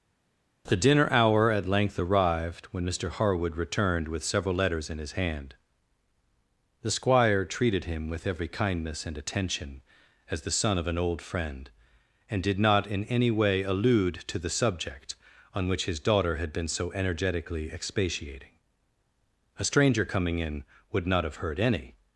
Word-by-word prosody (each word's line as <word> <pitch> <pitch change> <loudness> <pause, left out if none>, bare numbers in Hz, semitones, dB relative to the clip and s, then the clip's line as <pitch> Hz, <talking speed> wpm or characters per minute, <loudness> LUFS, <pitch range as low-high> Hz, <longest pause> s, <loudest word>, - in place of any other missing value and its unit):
The - - +4
dinner 145 +8 +6
hour 110 -2 +6
at 100 -3 -1
length 100 0 +1
arrived, 85 -3 +1
when 90 -2 -4
Mister 90 -1 -3
Harwood 85 -6 0
returned 85 -1 -1
with 80 -1 -6
several 100 0 0
letters 90 -4 -1
in 80 - -7
his 75 -1 -8
hand. 80 -7 -4 1.3
The 110 - -3
Squire 110 -3 +4
treated 100 0 0
him 80 -2 -6
with 80 +2 -7
every 85 -4 -3
kindness 85 -6 -3
and 80 -3 -7
attention, 75 -4 -4 0.5
as - - -5
the - - -6
son 105 -4 +2
of 85 0 -2
an 85 0 -2
old 85 -1 -2
friend, 75 -6 -6 0.6
and 95 - -3
did 100 0 0
not 105 -1 +4
in 100 -1 -3
any 120 +1 +2
way 105 -4 +3
allude 95 0 +2
to - - -5
the - - -5
subject - - -2 0.4
on 90 - -2
which 95 -1 0
his 85 -6 -4
daughter 95 -3 +3
had 80 -1 -5
been 85 +1 -4
so 85 +2 -2
energetically 85 -4 -3
expatiating. 70 -3 -5 1.0
A - - -3
stranger 135 -7 +5
coming 85 -3 -1
in 75 -2 -5 0.3
would 85 - -2
not 90 -1 +3
have 80 -4 -6
heard - - -5
any 105 - 0
90 Hz, 165 wpm, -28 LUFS, 85-100 Hz, 1.3 s, dinner